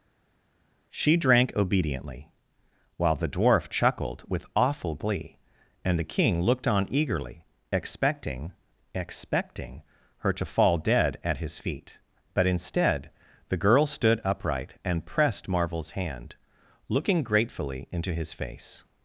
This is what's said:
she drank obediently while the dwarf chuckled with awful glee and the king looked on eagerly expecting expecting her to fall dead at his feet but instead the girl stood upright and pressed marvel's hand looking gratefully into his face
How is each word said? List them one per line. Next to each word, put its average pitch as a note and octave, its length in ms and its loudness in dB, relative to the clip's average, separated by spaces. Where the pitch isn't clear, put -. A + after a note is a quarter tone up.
she D#3 220 4
drank B2+ 400 4
obediently D2+ 800 -2
while E2 180 2
the D#2 140 -2
dwarf G2+ 400 2
chuckled - 580 -2
with F2+ 180 -4
awful A2+ 380 0
glee G2+ 420 -4
and F2+ 120 2
the D#2+ 120 -2
king G#2 320 2
looked A#2+ 260 0
on G2+ 240 2
eagerly F#2 540 -4
expecting F2+ 800 -4
expecting - 920 -6
her F#2+ 160 0
to F2+ 120 -2
fall F#2 320 4
dead E2 460 2
at D#2+ 140 -2
his D2+ 220 -4
feet - 400 -8
but F#2+ 120 2
instead F2+ 640 0
the F#2+ 100 -2
girl A2+ 300 4
stood A2+ 380 2
upright D2+ 580 -2
and E2+ 220 0
pressed - 420 0
marvel's E2+ 440 -2
hand D2+ 440 -8
looking D#3+ 340 2
gratefully F#2 680 0
into F2 240 -2
his E2 200 -4
face - 500 -8